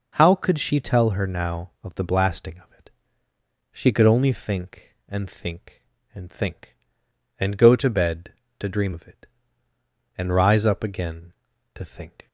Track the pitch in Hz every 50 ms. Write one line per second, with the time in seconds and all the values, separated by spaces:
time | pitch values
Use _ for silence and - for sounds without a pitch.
0 | _ _ _ - 151 175 190 - - - 170 151 - - 147 143 - - - 120
1 | 117 113 95 98 98 95 92 87 87 85 85 85 87 - _ _ - 110 - -
2 | 92 85 92 92 95 95 87 - - 90 82 87 - _ _ _ _ - _ _
3 | _ _ _ _ _ _ _ _ _ _ _ _ _ _ _ - - 131 107 -
4 | 110 110 113 123 135 139 120 - - - 101 92 87 - - - _ _ _ _
5 | _ _ 98 101 98 92 - - - 87 85 85 _ - _ _ _ _ _ _
6 | _ _ _ 101 90 87 - - 110 90 - _ - _ _ _ _ _ _ _
7 | _ _ _ _ _ _ _ _ 98 98 104 101 120 117 123 120 - 131 107 98
8 | 87 85 82 82 85 - _ _ _ _ _ _ - 101 92 104 101 95 87 82
9 | _ 95 - _ - _ _ _ _ _ _ _ _ _ _ _ _ _ _ _
10 | _ _ _ - 90 90 90 92 90 101 110 107 104 110 101 - - 104 98 -
11 | 87 82 82 82 82 85 _ _ _ _ _ _ _ _ _ - 92 - - -
12 | 87 85 _ - _ _